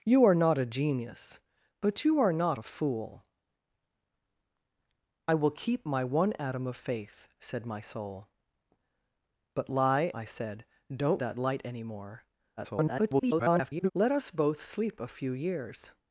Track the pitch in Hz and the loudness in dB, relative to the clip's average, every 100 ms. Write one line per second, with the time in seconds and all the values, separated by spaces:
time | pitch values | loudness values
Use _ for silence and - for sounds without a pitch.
0 | - 262 226 175 165 143 123 120 151 131 | 6 8 8 8 6 4 0 0 0 0
1 | 117 - - - _ _ _ _ 202 202 | -4 -12 -18 -20 _ _ _ _ -2 2
2 | 311 311 214 160 170 127 - - 151 113 | 2 4 4 4 0 0 -6 -2 -2 -2
3 | 107 95 _ _ _ _ _ _ _ _ | -6 -14 _ _ _ _ _ _ _ _
4 | _ _ _ _ _ _ _ _ _ _ | _ _ _ _ _ _ _ _ _ _
5 | _ _ - 160 147 147 - 247 151 135 | _ _ 0 4 2 2 -2 -2 0 -2
6 | 127 143 196 - 135 127 127 123 - 117 | 0 2 2 0 -4 -2 -4 -4 -4 -4
7 | 104 - - _ - 120 117 107 - 113 | -6 -18 -20 _ -8 -8 -6 -8 -8 -8
8 | 104 95 101 _ _ _ _ _ _ _ | -8 -10 -14 _ _ _ _ _ _ _
9 | _ _ _ _ _ - 123 131 131 135 | _ _ _ _ _ -6 -2 2 4 4
10 | 165 113 110 - 113 101 - _ _ 131 | 0 -4 -10 -8 -8 -8 -16 _ _ -2
11 | 143 185 120 107 131 135 123 120 113 107 | 0 0 -2 -2 -2 -2 -6 -8 -8 -10
12 | 101 110 _ _ _ - - - 156 185 | -12 -16 _ _ _ -12 -6 0 0 0
13 | 214 135 254 160 - 170 131 156 185 - | 0 2 2 2 2 2 0 -2 -2 2
14 | 233 285 - 156 147 151 - - 220 - | 2 0 -2 0 0 0 -8 -4 -4 -4
15 | 120 - 131 127 170 175 110 - - _ | -12 -6 -6 -4 -4 -6 -8 -12 -16 _
16 | _ | _